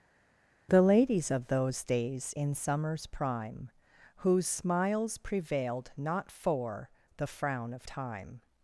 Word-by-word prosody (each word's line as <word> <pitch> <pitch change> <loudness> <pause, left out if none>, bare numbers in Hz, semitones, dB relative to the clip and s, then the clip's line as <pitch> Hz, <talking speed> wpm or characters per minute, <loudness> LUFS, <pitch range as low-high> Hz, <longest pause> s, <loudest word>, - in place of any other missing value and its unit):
The 185 0 +10
ladies 200 - +6
of 130 -2 -2
those 130 -1 0
days 125 +1 -2
in 145 -1 -1
Summer's 150 +2 -2
prime 125 -1 -5 0.5
Whose 185 -2 +3
smiles 200 +7 +1
prevailed 140 - -3
not 160 +7 -3
for 125 - -3 0.3
the 145 - -3
frown 130 -5 -4
of 125 0 -13
Time. 120 -3 -9
145 Hz, 120 wpm, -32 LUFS, 125-180 Hz, 0.5 s, The